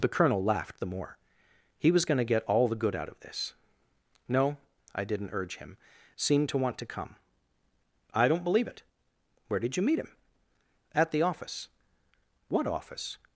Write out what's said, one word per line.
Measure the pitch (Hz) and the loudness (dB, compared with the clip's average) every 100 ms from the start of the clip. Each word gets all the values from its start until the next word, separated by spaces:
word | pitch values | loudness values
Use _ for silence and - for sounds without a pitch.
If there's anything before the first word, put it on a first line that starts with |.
The | - | 0
Colonel | - 160 101 | 4 4 4
laughed | 98 98 - - | 2 0 -2 -8
the | 92 | -6
more. | 92 87 - _ _ _ _ _ _ | -6 -8 -14 _ _ _ _ _ _
He | 151 | 2
was | 175 | 4
going | 160 135 | 2 0
to | 113 | 2
get | 110 | 0
all | - 107 123 | 4 4 4
the | |
good | 113 107 | 2 0
out | 92 78 | -2 -8
of | - | -10
this. | - - - - _ _ _ _ _ _ - | -12 -8 -8 -10 _ _ _ _ _ _ -2
"No, | 127 139 147 _ _ - | 0 0 -2 _ _ -10
I | - | -6
didn't | 101 101 101 | -4 -4 -4
urge | 101 92 - | -6 -6 -10
him. | 78 95 - - - | -14 -18 -20 -20 -20
Seemed | - - 143 147 | -8 2 2 2
to | 135 | 0
want | 127 - | -2 -4
to | 113 | -10
come." | - 76 - _ _ _ _ _ _ _ _ _ | -8 -10 -14 _ _ _ _ _ _ _ _ _
"I | 107 127 | 2 4
don't | 170 | 4
believe | 175 208 240 | 2 0 0
it. | - _ _ _ _ _ _ _ | -8 _ _ _ _ _ _ _
Where | 98 | -2
did | 120 180 | -2 0
you | |
meet | 214 320 | 0 0
him?" | - _ _ _ _ _ _ _ _ | -4 _ _ _ _ _ _ _ _
"At | 151 160 | 0 2
the | 151 | 2
office." | 175 165 - - - _ _ _ _ _ _ _ _ | 0 -2 -10 -12 -14 _ _ _ _ _ _ _ _
"What | 190 | -2
office?" | 247 80 - - - - _ | 0 -4 -6 -12 -12 -14 _